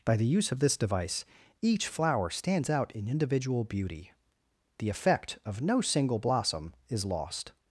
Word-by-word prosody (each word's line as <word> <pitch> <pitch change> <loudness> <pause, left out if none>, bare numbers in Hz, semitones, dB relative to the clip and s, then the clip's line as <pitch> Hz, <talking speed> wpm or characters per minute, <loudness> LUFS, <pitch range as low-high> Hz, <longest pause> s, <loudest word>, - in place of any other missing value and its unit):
By 115 0 +4
the 110 - +2
use 190 - +3
of 130 - -2
this 145 -1 +4
device 100 -7 -1 0.4
each 225 -2 +3
flower 160 -2 +1
stands 180 -6 0
out 145 -5 +1
in 105 -2 -7
individual 130 -3 0
beauty. 95 -4 -6 0.7
The 110 - -2
effect 100 -5 +1
of 105 +1 -6
no 230 - +3
single 140 - +2
blossom 100 -9 0 0.2
is 110 -6 -2
lost. 95 -2 -4
120 Hz, 165 wpm, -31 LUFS, 100-150 Hz, 0.7 s, By